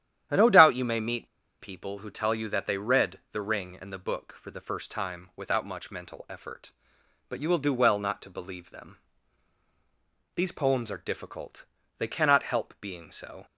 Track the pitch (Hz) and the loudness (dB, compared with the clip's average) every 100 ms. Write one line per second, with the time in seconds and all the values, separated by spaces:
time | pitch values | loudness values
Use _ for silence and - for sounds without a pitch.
0 | _ _ _ 147 226 185 160 123 123 117 | _ _ _ 4 8 10 10 8 0 0
1 | 110 120 - _ _ _ - 92 98 101 | -2 -4 -8 _ _ _ -16 -10 -8 -8
2 | 104 - 110 113 110 101 - 98 107 131 | -10 -4 -2 -2 -2 -4 -2 -4 2 2
3 | 98 - _ 107 101 107 90 - 98 95 | 2 -4 _ -6 -2 -4 -4 -12 -10 -8
4 | 92 92 - - 101 90 - 95 - - | -4 -4 -6 -16 -14 -12 -8 -8 -6 -6
5 | 95 87 90 - 98 107 101 90 - 92 | -6 -8 -14 -14 -2 -2 -2 -10 -8 -12
6 | 90 - - 92 - - - _ _ _ | -12 -16 -14 -12 -12 -14 -18 _ _ _
7 | _ _ _ - 151 175 143 123 120 104 | _ _ _ -6 0 2 2 4 4 4
8 | 101 101 104 92 90 90 87 - - 104 | 0 -4 -8 -10 -10 -12 -12 -18 -18 -20
9 | _ _ _ _ _ _ _ _ _ _ | _ _ _ _ _ _ _ _ _ _
10 | _ _ _ - 185 - 135 131 110 95 | _ _ _ -4 -4 0 0 0 -2 -6
11 | - 95 90 87 73 - - _ _ _ | -6 -6 -8 -10 -12 -14 -20 _ _ _
12 | 117 - 151 139 - 120 - - 101 90 | -6 0 4 4 4 -2 -4 -12 -10 -10
13 | 80 - - 95 - | -12 -14 -14 -16 -18